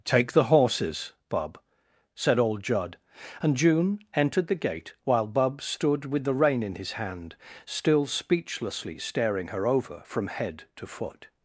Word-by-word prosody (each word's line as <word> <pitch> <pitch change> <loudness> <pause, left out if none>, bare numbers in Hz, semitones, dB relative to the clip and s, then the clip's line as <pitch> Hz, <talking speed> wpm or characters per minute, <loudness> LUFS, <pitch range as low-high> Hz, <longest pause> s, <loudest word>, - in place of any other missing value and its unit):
"Take 125 -2 +3
the 160 -4 +6
horses, 125 - +3 0.2
Bub," - - -4 0.6
said 120 - +3
old 110 -4 +1
Judd, - - -2 0.4
and 150 -3 +3
June 170 +7 +4
entered 145 +4 +2
the 195 - +1
gate 175 - -5
while 120 -5 +3
Bub 130 +5 +1
stood 145 -2 0
with 140 0 -2
the 135 -1 +1
rein 140 -4 +3
in 95 -4 -6
his 95 -2 -6
hand, 85 -3 -8 0.3
still 150 -2 +2
speechlessly 170 +4 -3
staring 100 -6 -2
her 100 +1 -3
over 130 0 0
from - - -4
head - - -6
to - - -12
foot. - - -10
135 Hz, 155 wpm, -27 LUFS, 110-150 Hz, 0.6 s, the